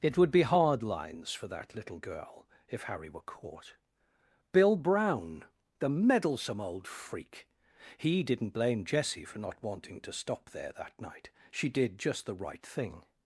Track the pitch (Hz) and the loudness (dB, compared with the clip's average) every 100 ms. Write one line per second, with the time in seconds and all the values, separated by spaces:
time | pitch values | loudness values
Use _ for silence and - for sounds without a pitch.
0 | 156 175 175 175 139 175 160 131 110 85 | 2 6 6 8 6 6 6 4 0 -4
1 | 78 82 80 - 101 90 - 113 - 85 | -6 -10 -10 -8 -8 -10 -10 -12 -12 -12
2 | - 80 - - - _ _ - - 92 | -8 -10 -10 -16 -20 _ _ -10 -6 -8
3 | 78 80 - - - 78 - - _ _ | -10 -14 -14 -14 -14 -14 -18 -20 _ _
4 | _ _ _ _ _ 185 196 208 151 202 | _ _ _ _ _ 6 6 6 2 4
5 | 214 127 82 80 - _ _ _ 139 143 | 4 0 -4 -12 -16 _ _ _ 0 4
6 | 233 247 165 127 - 104 98 92 - - | 6 6 2 -2 -4 -6 -6 -8 -10 -14
7 | - 95 - - - _ _ _ - - | -10 -10 -10 -20 -20 _ _ _ -20 -4
8 | 156 185 131 123 107 113 120 117 90 151 | 0 0 2 0 0 0 2 2 0 0
9 | 143 - - 107 98 - 110 92 - 85 | 0 -6 -10 -8 -8 -6 -8 -8 -10 -12
10 | - - - 127 - - 71 - - - | -10 -8 -6 -6 -6 -10 -10 -10 -12 -10
11 | 95 - - _ - - 143 135 120 95 | -14 -14 -20 _ -12 -4 0 2 2 2
12 | 151 - - 92 85 - - - 110 - | -4 -2 -6 -8 -8 -10 -8 -6 -6 -8
13 | - _ | -20 _